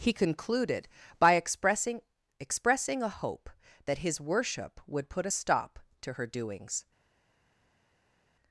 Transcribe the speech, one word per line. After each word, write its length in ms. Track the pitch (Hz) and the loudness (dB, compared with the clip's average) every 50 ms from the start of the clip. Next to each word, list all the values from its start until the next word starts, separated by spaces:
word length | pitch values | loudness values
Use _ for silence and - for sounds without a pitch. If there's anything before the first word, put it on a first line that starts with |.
He 120 | - 240 220 | 2 0 2
concluded 720 | - 202 170 151 - - - 226 254 247 - 127 - - - - - - - - _ | 2 0 0 0 -4 -4 -2 -2 0 0 -2 -2 -6 -6 -12 -20 -20 -20 -20 2 _
by 140 | 165 170 175 | 8 8 8
expressing 680 | 170 165 - - - - 190 208 - - 240 233 226 _ _ _ _ _ _ _ _ | 6 4 -2 -6 0 2 2 2 2 -2 -4 -6 -8 _ _ _ _ _ _ _ _
expressing 640 | 139 _ - - - 233 262 254 - - 269 262 233 | -8 _ -6 0 2 2 2 2 0 -4 -2 -2 -2
a 60 | 208 | -4
hope 400 | - - - 117 82 - _ - - _ _ - - _ _ | -4 -4 -6 -6 -6 -8 _ -20 -20 _ _ -20 -20 _ _
that 140 | - 143 | -4 -4
his 240 | 135 160 175 151 - | -2 0 -2 -2 -2
worship 580 | 147 147 175 226 247 - - - 98 78 _ - - | -2 0 0 0 0 0 -6 -6 -8 -10 _ -18 -14
would 220 | - 147 143 139 _ | -6 -6 -6 -4 _
put 160 | - 185 170 | -6 -4 -4
a 60 | 196 | -2
stop 500 | - - - - 151 120 120 - _ - - _ _ _ - | -4 -4 2 4 2 2 2 -4 _ -20 -20 _ _ _ -10
to 100 | 131 127 | -10 -6
her 140 | - 123 | -6 -6
doings. 580 | 113 - 123 117 107 101 90 90 101 - - - _ _ _ _ _ _ _ _ _ _ _ _ _ _ _ _ _ _ _ _ _ _ _ _ _ _ _ _ _ _ _ _ _ | -6 -4 -6 -4 -4 -6 -10 -10 -8 -8 -8 -10 _ _ _ _ _ _ _ _ _ _ _ _ _ _ _ _ _ _ _ _ _ _ _ _ _ _ _ _ _ _ _ _ _